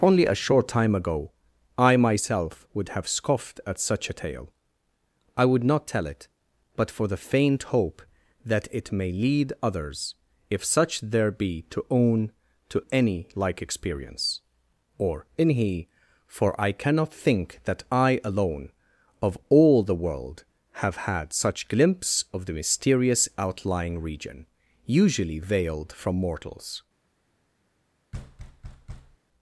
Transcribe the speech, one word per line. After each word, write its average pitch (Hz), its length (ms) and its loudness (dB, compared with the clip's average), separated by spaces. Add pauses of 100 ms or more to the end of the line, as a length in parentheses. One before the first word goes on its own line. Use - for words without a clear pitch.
Only 180 240 6
a - 80 0
short - 340 2
time 113 280 2
ago 82 360 -4 (460)
I 127 180 6
myself 104 760 0
would 98 160 -6
have - 180 -6
scoffed - 600 -4
at 98 120 -8
such - 300 -4
a - 40 -8
tale. 64 360 -10 (880)
I 123 80 4
would 127 180 4
not 147 240 0
tell 95 200 -4
it, - 220 -12 (480)
but 110 140 -2
for - 160 -2
the 95 120 -4
faint 139 460 2
hope 101 380 -2 (440)
that 110 260 -2
it 113 200 -6
may 95 200 -2
lead 135 400 0 (100)
others 82 540 -6 (340)
if 98 140 -4
such - 380 0
there 110 300 0
be 90 380 -4
to - 200 -6
own 117 420 2 (380)
to - 120 -2 (100)
any 110 440 0
like 95 260 -2
experience; 69 760 -6 (580)
or 80 280 -4 (120)
in 165 120 4
he 101 380 0 (380)
for - 340 0
I 101 120 0
cannot 151 400 0
think - 540 -2
that - 260 -4
I 127 320 2
alone, 92 460 -2 (520)
of 98 160 0 (120)
all 143 340 8
the 95 120 0
world, 76 480 -6 (300)
have 98 220 -2
had 85 380 -6
such - 340 -4
glimpse 175 640 0
of 92 140 -6
the 87 80 -6
mysterious 127 760 2 (100)
outlying 90 640 -2
region 76 460 -10 (400)
usually 117 540 2
veiled 85 520 -2
from - 240 -4
mortals. - 680 -6 (2500)